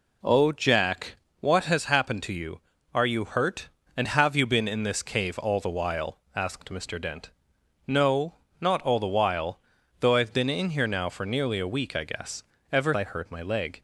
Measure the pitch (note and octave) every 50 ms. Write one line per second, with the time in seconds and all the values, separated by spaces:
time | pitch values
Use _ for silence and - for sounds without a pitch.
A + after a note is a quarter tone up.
0 | _ _ _ _ - A2+ A#2 C3+ D3 D3+ D3+ - - C#3 A#2+ G#2+ F#2 F2+ F#2 -
1 | - - - _ _ _ _ _ - C#3+ D#3+ F#3 - D3+ E3+ C#3+ - - D3 C#3
2 | B2+ - A#2+ G2+ - - G2 E2+ E2 D#2+ - - _ _ _ _ _ _ - B2+
3 | A#2+ B2 A#2 A2+ G#2 - - B2 C3 F3 - - - - _ _ _ _ _ -
4 | B2 - - D3 D3 D3+ C#3 C#3+ C3 A#2 B2 A#2 A2 G#2 G#2 A2 G#2+ G#2 G2 -
5 | - - - A2 G2 F2+ E2+ - - A2 G2+ G2+ - F#2+ E2+ F2 F2 F2 E2+ E2
6 | D#2 - - _ _ _ _ G#2 F#2+ F#2 - - - - F#2+ F2+ - - F2+ E2+
7 | E2+ E2 D2 D#2+ - - _ _ _ _ _ _ _ _ _ _ _ - C3+ C#3+
8 | C#3+ C#3 C3+ C#3 D3 E3 - _ _ _ _ _ E3 F3+ F#3+ E3 - C#3 B2 A2+
9 | G#2 F#2+ F#2+ G#2+ G#2+ F#2+ F2+ E2+ D#2+ E2+ F#2 _ _ _ _ _ _ _ _ _
10 | - B2 A#2+ A#2+ A#2+ A2 - B2+ B2+ C3 D3 E3+ F#3 F3+ D#3 D3 B2 A2+ G2+ F#2
11 | F#2 F2 - - G2 G2 A2+ C#3 C#3+ B2+ G#2+ G2 F#2 F2+ A2 C#3+ C3 - - D#2+
12 | D#2 - - - - - - - _ _ _ _ _ _ - C3+ C3+ D#3 D3+ G2+
13 | G2 - - E2+ E2 - F2 E2 E2+ F#2 A2 A2 F2 D#2 - -